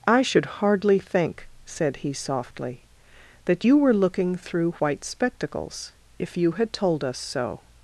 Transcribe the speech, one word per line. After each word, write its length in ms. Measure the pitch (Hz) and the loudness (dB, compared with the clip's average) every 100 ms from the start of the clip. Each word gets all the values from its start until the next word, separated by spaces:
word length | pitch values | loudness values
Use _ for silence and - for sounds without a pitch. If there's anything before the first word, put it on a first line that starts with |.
| - | 4
"I 140 | 240 | 2
should 240 | 262 175 | 4 2
hardly 540 | - - 202 208 208 196 | 0 -2 2 2 4 2
think," 480 | - 190 156 - - - - | 2 0 0 -4 -18 -20 -18
said 320 | - 151 131 | -2 -2 -2
he 160 | 143 | -6
softly, 720 | 135 - 135 120 - 131 123 _ _ - - - - - | -6 -4 -6 -6 -10 -10 -10 _ _ -20 -20 -20 -8 -2
"that 200 | 180 | 2
you 140 | 226 294 | 6 6
were 160 | 277 | 6
looking 420 | 208 185 190 180 | 4 2 2 -2
through 380 | 180 - 175 170 170 | -4 -4 0 0 0
white 260 | 151 143 | -2 -2
spectacles, 880 | - - 254 - 147 - - - - _ _ - | -8 -4 -4 -2 -8 -6 -8 -12 -16 _ _ -10
if 180 | 175 180 | -8 0
you 160 | 170 | 0
had 200 | 165 226 | 0 -4
told 320 | - 185 156 | 0 0 0
us 140 | 131 127 | -4 -6
so." 420 | - 139 120 - - - | -8 -6 -4 -8 -16 -20